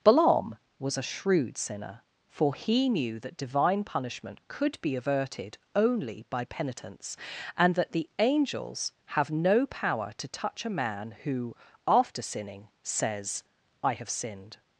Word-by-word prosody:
Balaam 325 +11 +8 0.2
was 135 0 -1
a 135 - -2
shrewd 165 - +1
sinner, 105 -1 -6 0.3
for 145 -3 +1
he 235 - +3
knew 130 - 0
that 130 +7 -10
Divine 145 +7 +2
punishment 125 -11 -5
could 290 +1 -1
be 135 - 0
averted 135 -4 -2 0.2
only 210 - +2
by 125 -2 -2
penitence, 135 -2 -7 0.4
and 175 +1 +6
that 180 - +1
the 165 -2 -1
angels 275 +5 +2
have 150 +1 +1
no 190 - +5
power - - -2
to - - -6
touch - - -5
a 230 - -3
man 115 - -3
who, 125 -5 -3 0.3
after - - +5
sinning, 100 0 -7 0.2
says, 100 -2 -1 0.4
"I - - +3
have - - -6
sinned." 105 -2 -5
140 Hz, 140 wpm, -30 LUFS, -, 0.4 s, Balaam